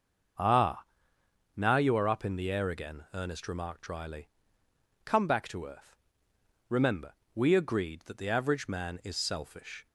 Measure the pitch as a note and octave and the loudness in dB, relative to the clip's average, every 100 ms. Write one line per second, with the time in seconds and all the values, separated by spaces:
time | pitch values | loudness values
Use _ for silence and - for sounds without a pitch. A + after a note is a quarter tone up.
0 | _ _ _ - G2 B2 G2+ - - _ | _ _ _ -2 4 6 4 0 -16 _
1 | _ _ _ _ _ - G#2 C3 C#3+ A2+ | _ _ _ _ _ 0 2 4 4 4
2 | G#2 G#2+ G2+ F#2 F#2 G2 G2 E2+ D2+ D2+ | 2 0 -2 -2 -2 0 -2 -4 -8 -12
3 | D2 F#2+ F2+ E2 - F2 E2+ E2 - E2 | -10 -6 -6 -6 -8 -6 -8 -10 -10 -8
4 | D#2+ D2+ D2+ _ _ _ _ _ _ _ | -8 -10 -14 _ _ _ _ _ _ _
5 | - A3 F#3 A#2+ - F#2 C#2+ C#2+ - _ | 0 2 4 0 0 -10 -10 -14 -20 _
6 | _ _ _ _ _ _ _ B2 C3+ F#2 | _ _ _ _ _ _ _ 2 2 2
7 | D2 _ _ - C3+ F#3 D3+ A2 E2+ D#2+ | -8 _ _ 0 4 4 4 -2 -2 -6
8 | - - G2 A#2 C3 C#3+ - F#2 F2 F2 | -12 -6 0 0 2 -2 -2 -4 -4 -6
9 | G2+ - - E2+ D2+ - - - _ | -8 -4 -4 -4 -8 -14 -14 -16 _